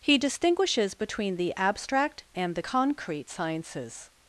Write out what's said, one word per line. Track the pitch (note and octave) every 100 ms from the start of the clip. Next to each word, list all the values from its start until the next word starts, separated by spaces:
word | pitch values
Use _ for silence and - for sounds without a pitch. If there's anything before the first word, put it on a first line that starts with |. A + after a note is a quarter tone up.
He | - C#4+
distinguishes | C#4 - E4+ F4 F#4+ - G3+
between | - G#3+ - G3+
the | F3+ F3
abstract | - F#3+ G#3 - C4+ D4 - -
and | F3+ F3+
the | E3+
concrete | - B3+ C4+ C#4+ - D3+ B2+
sciences. | - D#3+ D#3+ D#3+ D3+ A#2 - - _